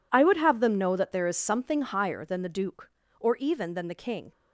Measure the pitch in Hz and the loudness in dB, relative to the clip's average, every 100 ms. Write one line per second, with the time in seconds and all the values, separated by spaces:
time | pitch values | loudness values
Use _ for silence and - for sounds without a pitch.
0 | _ 247 311 359 311 233 233 202 185 185 | _ 4 6 6 2 4 2 2 0 0
1 | 185 185 175 175 - 226 247 294 254 196 | -2 0 0 0 0 -2 -2 -4 -2 -2
2 | 196 104 - 185 180 180 190 - - _ | -2 -4 -6 -6 -4 -4 -6 -8 -20 _
3 | _ _ 226 240 277 320 170 175 175 175 | _ _ -2 0 -2 -2 -4 -6 -6 -8
4 | - 202 - _ _ | -8 -8 -10 _ _